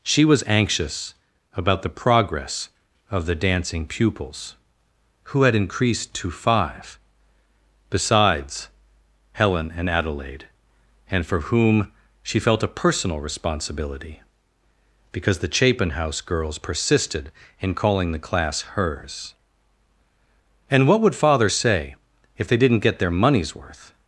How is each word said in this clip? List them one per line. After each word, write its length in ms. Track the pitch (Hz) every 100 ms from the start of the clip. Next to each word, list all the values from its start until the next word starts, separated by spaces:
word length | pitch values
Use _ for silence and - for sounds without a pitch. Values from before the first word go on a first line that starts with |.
She 220 | - -
was 180 | 151 139 -
anxious 640 | 107 101 - 78 - - _ _ _ _
about 300 | - 92 95
the 120 | 90
progress 720 | - 127 117 98 76 67 - - _ _ _ _
of 140 | 98
the 100 | 85
dancing 500 | 82 95 90 85 87
pupils, 680 | 78 - 113 - 65 - - - _ _ _ _ _ _
who 180 | - 139
had 120 | 131
increased 580 | 110 95 - 123 110 -
to 160 | - 90
five, 680 | - 120 113 78 - - - _ _ _ _ _ _ _ _ _
besides 800 | 98 - 107 104 78 69 - - _ _ _ _ _ _
Helen 380 | - 107 87 82
and 140 | 82 87
Adelaide, 560 | 82 80 73 67 67 - _ _ _ _ _ _
and 160 | 92
for 160 | 85 87
whom 500 | 73 117 113 107 98 _ _ _
she 160 | - 110
felt 240 | 117 110
a 40 | 104
personal 520 | - 175 - 95 78
responsibility, 1040 | 73 - - 78 - 76 73 69 80 - _ _ _ _ _ _ _ _ _
because 280 | 98 104 92
the 140 | 85
Chapin 380 | - 127 - 90
house 300 | 76 78 76
girls 360 | - 85 78 76
persisted 720 | - - - 139 - 76 69 _ - _
in 140 | 95
calling 380 | 90 107 98 87
the 60 | 78
class 440 | - 90 78 -
hers. 720 | - - 87 71 - - - _ _ _ _ _ _ _ _ _ _ _ _ _ _
And 180 | 135 135
what 120 | 220
would 160 | 220 -
father 340 | 151 139 104
say 460 | - 123 95 69 - _ _ _ -
if 100 | 107
they 100 | 120
didn't 300 | 131 113 110
get 120 | -
their 120 | 92
money's 420 | 87 123 127 78
worth? 400 | - - - - _